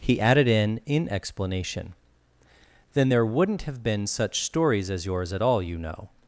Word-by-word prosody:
He 125 -2 +1
added 125 +5 +6
in 110 0 +2
in 150 +3 0
explanation, 95 -2 -5 1.0
"Then 135 -2 +4
there 120 -2 +4
wouldn't 180 - 0
have 135 -6 -10
been 105 -3 -2
such 105 0 -1
stories 145 - +1
as 95 -3 -5
yours 90 -1 -4
at 95 - -5
all, 125 -4 +3
you 85 -1 -7
know. 85 +6 -11
110 Hz, 170 wpm, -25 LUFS, 95-130 Hz, 1.0 s, added